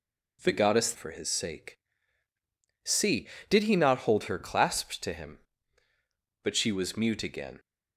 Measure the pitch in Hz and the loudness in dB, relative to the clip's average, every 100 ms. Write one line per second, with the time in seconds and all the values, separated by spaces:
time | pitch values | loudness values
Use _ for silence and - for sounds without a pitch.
0 | _ _ _ _ - - 104 110 110 - | _ _ _ _ -2 4 4 4 0 -6
1 | 80 82 78 - 90 71 - _ _ _ | -14 -10 -6 -4 -6 -8 -16 _ _ _
2 | _ _ _ _ _ _ _ _ - - | _ _ _ _ _ _ _ _ -4 0
3 | 208 120 - - - 208 214 190 147 127 | 2 0 -4 -20 2 2 4 4 4 4
4 | - 104 - 92 - 98 156 - - - | 2 2 0 -8 -4 0 2 0 -6 -8
5 | - 80 76 73 _ _ _ _ _ _ | -8 -8 -12 -18 _ _ _ _ _ _
6 | _ _ _ _ 110 - 117 98 90 - | _ _ _ _ -4 -2 -2 0 -2 -2
7 | 113 104 82 73 67 64 _ _ _ | -2 -2 -6 -8 -12 -14 _ _ _